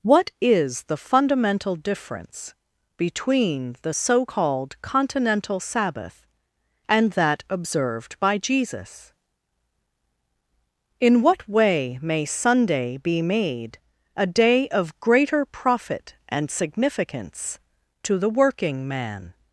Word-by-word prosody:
What 325 - +5
is 155 - +2
the 155 - -4
fundamental 230 - +2
difference 195 +5 -8 0.4
between 170 - -1
the 160 - -4
so 245 - +2
called 140 - -3
"Continental 230 -8 0
Sabbath" - - -5 0.6
and 220 -1 +4
that 160 -5 +1
observed 140 -10 -4
by 200 +1 +2
Jesus? 260 +4 -3 1.9
In 240 -1 +6
what 345 -4 +3
way 170 - +2
may 160 -2 -2
Sunday 145 - +1
be 165 +4 -1
made 165 - -2 0.4
a 200 - +1
day 235 +8 +4
of 180 -6 -2
greater 280 +5 +4
profit 245 -2 -3
and 145 +1 -3
significance 220 - -4 0.4
to 200 -3 0
the 205 +3 0
working 200 - +1
man? 105 -9 -7
195 Hz, 105 wpm, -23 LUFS, 150-245 Hz, 1.9 s, In